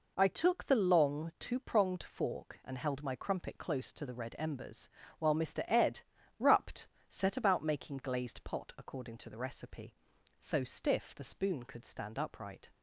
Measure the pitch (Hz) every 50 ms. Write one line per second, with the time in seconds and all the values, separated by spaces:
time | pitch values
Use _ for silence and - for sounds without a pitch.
0 | _ _ _ - 196 196 - - - 359 359 - - - 277 233 190 180 180 165
1 | 151 139 143 147 160 165 _ _ - - 240 262 _ - - 220 196 185 185 180
2 | - - - - 160 120 120 - - _ - - _ - 131 127 156 151 143 135
3 | 139 139 131 - - - 190 180 - - - _ - - 156 131 127 - - -
4 | 147 127 123 120 117 117 - - 156 160 147 113 117 - - - - - _ -
5 | - - - _ 165 156 151 156 165 - - - - - 208 240 196 - 120 -
6 | - _ _ _ - _ _ _ 226 - - - - - - - - - _ _
7 | _ _ - - - 196 - - 226 202 185 - 143 156 151 143 - - 139 135
8 | - 135 127 127 127 120 - - _ - - 131 - - - - - - - 131
9 | 123 123 113 117 - 117 120 113 123 131 - - - - - - 101 107 _ _
10 | _ _ _ _ _ - _ _ - - - 143 131 - - - - 302 - -
11 | - - - - 131 - - _ 190 202 175 131 117 - - 120 - - - -
12 | 110 107 110 123 151 - - - 110 101 95 - - - _ _